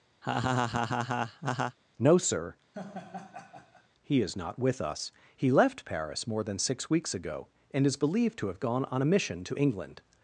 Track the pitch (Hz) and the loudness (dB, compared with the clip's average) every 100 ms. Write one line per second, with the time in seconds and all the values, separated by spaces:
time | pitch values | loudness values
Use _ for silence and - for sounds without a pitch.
0 | _ _ - 123 123 123 120 120 117 123 | _ _ -2 0 2 2 2 0 0 -2
1 | 123 123 117 - 135 127 123 _ _ - | -2 -2 -4 -4 -4 -2 -4 _ _ 2
2 | 123 180 - 92 85 - _ - - 196 | 6 6 4 -2 -6 -12 _ -14 -12 -14
3 | - - - - - - - _ _ _ | -14 -16 -16 -18 -18 -20 -20 _ _ _
4 | _ 139 90 98 85 - 127 127 78 78 | _ 0 2 -4 -8 -2 -2 0 -6 -6
5 | - _ - _ 135 139 254 - - 85 | -10 _ -20 _ 4 6 4 0 -8 -6
6 | 78 - - 110 104 98 - 127 - 160 | -6 -6 -4 -4 -2 -2 -2 -4 0 0
7 | - 98 82 69 - _ _ 139 139 131 | 0 -6 -6 -8 -10 _ _ 2 2 4
8 | 147 208 233 - 101 90 123 127 135 131 | 0 2 0 0 -6 -2 -2 0 0 0
9 | 139 190 - 87 95 131 143 98 71 - | 4 2 2 -6 -6 0 2 0 -10 -14
10 | _ _ | _ _